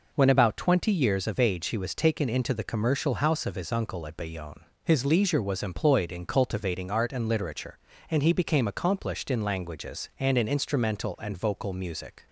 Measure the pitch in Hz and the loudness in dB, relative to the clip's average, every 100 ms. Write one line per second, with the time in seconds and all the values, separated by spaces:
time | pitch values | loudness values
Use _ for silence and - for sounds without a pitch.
0 | _ - 135 131 117 - - 180 - 190 | _ 4 6 6 4 4 2 2 2 2
1 | 120 98 110 98 117 90 - 110 92 - | 2 2 0 2 2 2 -4 -4 -4 0
2 | 160 - 131 127 127 113 - 110 113 139 | 0 2 -2 0 0 -2 -2 0 0 0
3 | 147 104 151 160 - 90 85 117 113 90 | 0 0 0 0 -2 -6 -4 -2 -2 -6
4 | 76 - 82 80 76 - - _ - 151 | -8 -8 -8 -8 -10 -14 -20 _ 0 2
5 | 135 170 202 139 101 95 95 - 151 127 | 4 2 2 0 0 -2 -4 0 4 4
6 | 85 87 90 139 131 104 95 87 92 107 | 2 -6 -2 0 0 0 -2 -4 -2 -2
7 | 117 131 113 110 87 78 - - _ - | -2 -2 0 0 -2 -8 -12 -16 _ -20
8 | - 156 151 170 165 151 110 - 175 196 | -4 2 4 2 2 2 0 0 0 0
9 | 101 85 - 120 104 95 87 80 - 67 | -2 -6 -2 -2 0 -2 -4 -8 -8 -10
10 | - _ 135 127 107 143 - 135 113 107 | -14 _ 0 2 2 -2 0 0 0 0
11 | 104 - 107 92 110 101 104 92 90 80 | -4 -6 -8 -2 -2 -2 -4 -4 -4 -6
12 | 67 - _ | -10 -16 _